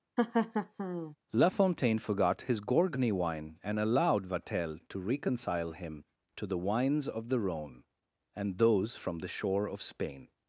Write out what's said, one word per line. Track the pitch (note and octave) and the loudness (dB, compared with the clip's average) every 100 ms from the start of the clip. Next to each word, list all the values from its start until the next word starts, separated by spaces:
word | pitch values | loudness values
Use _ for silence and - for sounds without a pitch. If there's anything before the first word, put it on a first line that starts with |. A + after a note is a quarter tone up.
| _ - A#3 A#3 A3 G#3+ F#3 - F#3+ F3 D#3+ D3+ _ | _ 0 2 2 2 -2 -4 -8 -6 -4 -6 -12 _
La | A2 E3+ | 4 4
Fontaine | - F#3+ F3 B2 A2+ | 6 2 4 2 2
forgot | - G2+ F2+ F#2+ | 0 2 2 2
his | - A2+ | 0 -2
Gorgny | G#2 C3 F#3 C#3 B2 | 2 2 2 0 0
wine, | F#2+ E2+ D#2+ D#2+ D#2+ | 2 0 -2 -8 -10
and | F#2+ G#2+ | -4 0
allowed | G#2+ B2 E3+ A2 F#2+ | 2 2 2 0 0
Vatel | F2 - G2+ D#2+ D#2 _ | -4 -2 -2 -2 -6 _
to | G2+ | -6
reconcile | F#2 C#3 D3 B2 - F2 E2+ | -2 -2 -2 -2 -2 -2 -4
him | D#2+ E2+ D2+ - _ _ - | -6 -10 -10 -14 _ _ -10
to | G2 | -4
the | F2+ | -2
wines | F2+ A2+ C3 D3+ C3+ | 0 0 2 0 -2
of | A2+ A#2 | -6 -2
the | B2+ | 0
Rhone, | G2 D#2+ D2 B1 _ _ _ _ _ | 0 -2 -6 -14 _ _ _ _ _
and | - G2+ F#2 | -4 -4 4
those | A2+ G#2 A2 - | 4 6 2 -4
from | - E2+ | -6 -6
the | F2+ | -6
shore | - G2+ G2 G2+ | -4 -2 0 -2
of | G2+ | -4
Spain. | - - E2+ C#2 B1+ _ | -8 -4 -6 -6 -18 _